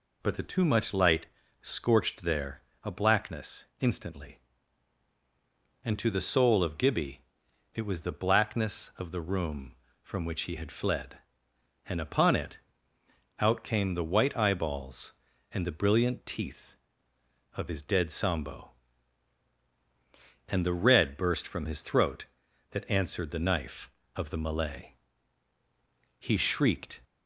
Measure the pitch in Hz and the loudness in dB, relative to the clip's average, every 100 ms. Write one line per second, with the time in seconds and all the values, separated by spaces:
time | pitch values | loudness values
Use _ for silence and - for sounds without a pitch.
0 | _ _ 107 - - - 175 113 - 95 | _ _ -4 -2 -4 0 4 4 2 4
1 | 90 82 - _ _ _ - - 120 113 | 6 6 -2 _ _ _ -8 -4 4 4
2 | - - 85 76 69 67 _ _ 107 92 | 4 -4 -2 0 -2 -10 _ _ -10 0
3 | 107 110 - 76 - - - _ 127 98 | 2 2 0 -10 -10 -14 -18 _ -2 -2
4 | 87 76 69 - _ _ _ _ _ _ | -8 -10 -16 -20 _ _ _ _ _ _
5 | _ _ _ _ _ _ _ _ 120 107 | _ _ _ _ _ _ _ _ -4 0
6 | 117 95 - 135 123 107 85 76 131 95 | 0 0 0 4 4 4 2 2 0 0
7 | 71 67 _ _ _ _ _ - 104 87 | -4 -10 _ _ _ _ _ -8 -4 -4
8 | 87 80 92 98 107 117 110 - - - | -4 -4 2 4 4 -2 -2 -4 -14 -10
9 | 87 90 82 95 85 73 67 - _ _ | -8 -6 -2 0 0 -4 -10 -18 _ _
10 | - 95 82 82 - 85 78 - 101 80 | -8 -4 -4 -4 -6 -8 -10 -4 -2 -2
11 | 69 - _ _ _ _ _ _ - 90 | -4 -18 _ _ _ _ _ _ -6 -4
12 | 73 - 175 104 73 - _ _ _ _ | -2 2 2 2 -2 -14 _ _ _ _
13 | _ _ _ - 107 117 - 107 98 87 | _ _ _ 0 0 0 -2 0 0 0
14 | 82 98 135 127 104 92 80 71 67 - | 2 2 2 2 0 2 -2 -4 -8 -12
15 | - _ _ _ _ 101 87 80 101 110 | -14 _ _ _ _ -4 -4 0 2 4
16 | 123 127 - - 85 - - _ _ _ | 2 -2 -8 -6 -6 -8 -20 _ _ _
17 | _ _ _ _ _ - 85 78 - 95 | _ _ _ _ _ -8 -6 -6 0 0
18 | 82 - 98 82 73 - - _ _ _ | 2 0 0 -2 -4 -10 -18 _ _ _
19 | _ _ _ _ _ _ _ _ _ _ | _ _ _ _ _ _ _ _ _ _
20 | _ - - _ - 95 87 87 107 120 | _ -20 -20 _ -4 0 0 2 6 6
21 | 73 69 90 82 - 90 73 76 - 131 | 4 0 -2 -2 -4 -6 -4 -6 0 2
22 | 80 67 - _ _ _ _ 98 - 98 | 2 -2 -16 _ _ _ _ -8 0 0
23 | 90 - 78 82 90 85 65 - - _ | 0 -4 -4 -2 0 0 -2 -14 -18 _
24 | _ - 82 85 78 80 78 76 - _ | _ -8 -6 -4 -4 -2 -4 -6 -16 _
25 | _ _ _ _ _ _ _ _ _ _ | _ _ _ _ _ _ _ _ _ _
26 | _ _ - 101 - - 139 82 - - | _ _ -2 2 2 2 2 0 -6 -16
27 | _ _ | _ _